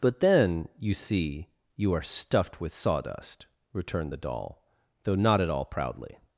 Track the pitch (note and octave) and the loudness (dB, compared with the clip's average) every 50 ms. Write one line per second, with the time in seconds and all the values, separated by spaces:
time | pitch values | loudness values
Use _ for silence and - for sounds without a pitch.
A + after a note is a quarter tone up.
0 | - B2+ B2 _ C4+ C#4+ D4 D#3+ A2+ F2+ E2+ E2 D#2+ - _ - A#2 G#2 F#2+ - | 2 0 2 _ 4 6 6 6 6 4 2 -2 -4 -8 _ -6 -2 -2 -2 -2
1 | - - G#2+ F#2 E2 D2+ C#2+ D2+ E2+ _ _ _ _ _ _ - G#2 G2 F2+ D#2+ | -2 -2 0 0 0 -2 -4 -8 -12 _ _ _ _ _ _ -2 0 2 2 0
2 | D2 - - - - _ - G#2+ F2 - - - E2+ D#2 - - - G#2+ E2 C#2+ | -2 -6 -8 -8 -2 _ 2 2 2 0 -6 -8 -8 -8 -8 -2 -2 0 0 0
3 | A#1 - - - - - - _ - _ _ _ _ _ - G2 F2 - - F2 | -2 -6 -12 -12 -14 -16 -18 _ -20 _ _ _ _ _ -8 -8 -6 -4 -4 -4
4 | D#2+ D2 - D2 - C#2+ B1 A1 G1+ G1+ - _ _ _ _ _ _ _ _ _ | -4 -6 -8 -8 -8 -6 -6 -6 -8 -10 -14 _ _ _ _ _ _ _ _ _
5 | _ G#2+ G2 F#2+ G#2 A2+ G#2+ G2 F#2 D#2+ D2+ C2+ C2 - - - C#2 B1 A#1 B1+ | _ 0 2 4 6 6 6 4 4 2 0 -2 -4 -4 -4 -4 -4 -4 -6 -8
6 | G#1+ G1+ - _ _ _ _ | -12 -14 -16 _ _ _ _